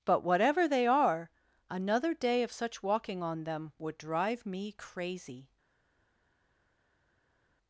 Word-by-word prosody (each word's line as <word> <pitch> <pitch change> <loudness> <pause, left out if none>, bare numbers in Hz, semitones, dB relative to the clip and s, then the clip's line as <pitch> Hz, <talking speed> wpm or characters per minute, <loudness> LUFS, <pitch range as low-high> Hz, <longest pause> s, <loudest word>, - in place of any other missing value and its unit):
"But 180 -3 +3
whatever 240 - +5
they 260 -5 +3
are, 170 - +4 0.4
another 215 - 0
day 245 -4 +2
of 235 -1 -2
such 235 -2 -6
walking 205 -1 -1
on 165 -1 -4
them 155 -2 -7
would 155 -1 -8
drive 190 +9 -2
me 195 +2 -6
crazy." 175 -10 -10
190 Hz, 115 wpm, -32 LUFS, 165-240 Hz, 0.4 s, whatever